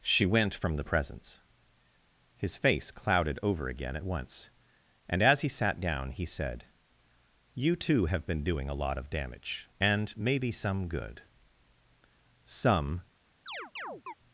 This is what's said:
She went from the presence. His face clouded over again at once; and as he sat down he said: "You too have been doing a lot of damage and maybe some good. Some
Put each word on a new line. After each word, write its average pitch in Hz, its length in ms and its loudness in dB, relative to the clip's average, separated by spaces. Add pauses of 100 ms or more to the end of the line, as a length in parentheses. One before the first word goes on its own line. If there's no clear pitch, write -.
She - 240 4
went 104 300 4
from 80 220 0
the 71 60 -4
presence. - 560 -2 (960)
His - 220 -2
face 104 320 2
clouded 87 540 2
over 82 260 0
again 65 260 -4
at 78 100 -6
once; - 460 -4 (600)
and 92 120 2
as 135 200 6
he 143 80 0
sat 101 320 0
down 67 300 -2
he 85 140 -4
said: 62 400 -4 (880)
"You 156 220 0
too 135 300 4
have 80 200 -2
been 80 160 -2
doing 71 280 -2
a 69 100 -4
lot 69 180 -2
of 67 120 -10
damage - 680 -8
and 104 400 0
maybe 123 340 0
some 98 360 -2
good. 58 360 -6 (1200)
Some 85 560 2 (1300)